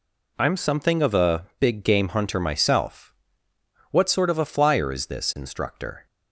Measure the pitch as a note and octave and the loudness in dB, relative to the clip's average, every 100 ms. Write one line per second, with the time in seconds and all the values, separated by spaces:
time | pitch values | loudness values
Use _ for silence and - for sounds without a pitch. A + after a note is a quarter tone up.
0 | _ _ _ - C3 F3+ - D3 E3+ E3 | _ _ _ -2 0 0 -2 0 0 2
1 | C#3+ G2+ F2 E2 F2 _ B2 A2 G#2 G2+ | 2 4 2 0 -4 _ 0 0 2 2
2 | G2 A2 G2+ F#2+ E2 D2 - B2 - - | 2 -2 -2 -2 -2 0 0 0 -2 -12
3 | - _ _ _ _ _ _ _ _ D#3 | -20 _ _ _ _ _ _ _ _ 0
4 | F#3+ - F3+ D#3+ D#3 - D3 C3 C#2+ C2+ | 2 0 0 0 -2 2 2 2 -2 -6
5 | - A#1 - C#2+ C2+ - C#2+ _ A1+ - | -8 -6 -6 -6 -10 -8 -8 _ -12 -12
6 | _ _ _ | _ _ _